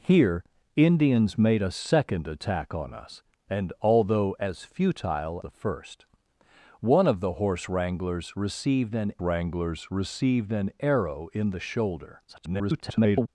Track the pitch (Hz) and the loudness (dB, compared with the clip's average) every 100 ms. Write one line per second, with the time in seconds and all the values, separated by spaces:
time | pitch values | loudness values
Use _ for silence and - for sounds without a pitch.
0 | - 180 107 87 - _ _ - 160 170 | 6 6 6 2 -6 _ _ 4 4 6
1 | 147 120 104 - 110 110 95 - - 160 | 4 4 4 4 4 4 0 -4 2 2
2 | - 90 78 78 - 87 76 82 67 57 | 2 -4 -4 -8 -4 -4 -4 -8 -8 -12
3 | - - _ _ _ - 92 - 107 117 | -18 -20 _ _ _ -4 -4 0 4 4
4 | 101 107 98 92 98 90 - - 190 - | 4 2 0 -2 -6 -6 -14 -2 -2 -2
5 | 92 76 78 87 - _ 107 73 - - | -4 -4 -4 -8 -12 _ -6 -6 -12 -20
6 | _ _ _ _ _ _ _ _ 110 156 | _ _ _ _ _ _ _ _ 2 4
7 | 185 98 92 85 101 87 - 92 90 90 | 4 0 -4 -2 -2 -2 -2 -2 -2 -2
8 | 90 87 - 98 101 - 143 135 113 113 | -4 -6 -6 -6 -6 -4 -2 0 0 -4
9 | 104 - 87 85 87 87 85 80 - 95 | -4 -4 -2 0 -2 -4 -4 -6 -6 -6
10 | 92 - 131 123 104 110 98 _ 143 135 | -4 -2 0 0 -2 -4 -4 _ -2 0
11 | 85 71 82 107 107 92 - - 104 82 | -2 -6 -8 -2 -2 -4 -6 -4 -4 -4
12 | - - _ - - 95 101 - - - | -12 -20 _ -18 -8 -4 -2 -4 -2 2
13 | 107 101 117 | 4 4 2